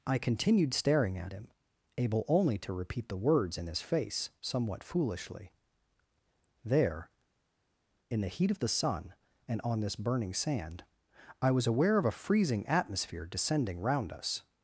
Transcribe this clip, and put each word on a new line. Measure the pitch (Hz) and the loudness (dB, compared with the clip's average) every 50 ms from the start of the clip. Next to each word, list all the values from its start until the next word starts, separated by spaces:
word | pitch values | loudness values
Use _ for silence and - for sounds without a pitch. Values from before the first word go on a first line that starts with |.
| _ | _
I | - 135 | 0 0
continued | 127 - 131 117 - - 196 226 208 165 135 - | 0 2 0 0 2 4 4 6 6 4 4 0
staring | - - 143 151 151 120 95 92 | 0 2 4 4 4 4 2 0
at | 90 87 92 95 | -4 -6 -6 -8
him, | 95 117 - _ _ _ _ _ _ _ _ _ | -10 -12 -16 _ _ _ _ _ _ _ _ _
able | - 123 113 110 113 - | -2 0 2 2 0 2
only | - 151 185 202 147 107 92 | 4 2 4 4 2 0 0
to | - - 95 | -4 -4 -4
repeat | 92 90 - - 123 - - | -4 -4 -4 -6 -8 -6 -6
the | 98 | -6
words | 92 101 139 165 - 101 87 - | 0 2 4 4 4 2 0 -4
in | - 87 | -6 -6
his | 85 80 - | -6 -6 -8
face | - - 165 160 117 - - - - - _ _ | -4 -2 -2 -2 -2 -4 -6 -8 -8 -10 _ _
somewhat | - - - 127 117 110 92 - - | -10 -4 -2 -2 -2 -2 -4 -6 -10
foolishly. | - - 180 156 113 90 - - - - - 98 92 _ _ _ _ _ _ _ _ _ _ _ _ _ _ _ _ _ _ _ _ _ _ _ | -4 -2 0 0 0 -2 -6 -8 -10 -12 -12 -14 -16 _ _ _ _ _ _ _ _ _ _ _ _ _ _ _ _ _ _ _ _ _ _ _
There, | 107 127 156 135 90 78 80 - - _ _ _ _ _ _ _ _ _ _ _ _ _ _ _ _ _ _ _ _ | 4 4 4 4 4 0 -4 -12 -16 _ _ _ _ _ _ _ _ _ _ _ _ _ _ _ _ _ _ _ _
in | 120 107 | -2 0
the | 101 92 | 0 -2
heat | - - 180 196 | 0 0 0 0
of | 208 - | 2 0
the | - 117 | -2 -2
sun, | - - - 151 101 80 87 87 - _ _ _ _ _ _ | -2 0 0 0 -2 -2 -6 -12 -18 _ _ _ _ _ _
and | - 117 110 - | -4 -4 -2 0
on | 120 117 110 | 0 0 0
this | 107 98 - | 0 -2 -4
burning | - 101 120 127 127 107 92 92 | -2 -2 0 0 0 -2 -2 -4
sand, | - - 156 147 110 78 80 82 82 - _ _ _ _ _ _ - - - - _ | -4 -2 -2 -2 -4 -4 -8 -10 -14 -16 _ _ _ _ _ _ -20 -20 -20 -8 _
I | 127 131 | 2 2
was | 127 127 117 | 2 4 2
aware | 127 113 123 160 202 220 | 2 2 4 4 4 4
of | 208 160 | 4 2
a | 113 | 2
freezing | - - - - 202 220 202 147 120 104 - | -2 -2 0 2 4 4 4 4 2 0 0
atmosphere | - 151 180 - - 101 - - - - 82 85 | 0 0 0 0 -2 -6 -6 -6 -6 -8 -10 -8
descending | 85 - 92 - - 151 151 127 95 87 85 | -8 -6 -6 -2 0 2 2 2 0 -2 -2
round | 92 120 143 139 107 82 | -2 0 0 0 -2 -4
us. | 80 67 - - - - _ _ _ _ | -8 -8 -6 -6 -6 -6 _ _ _ _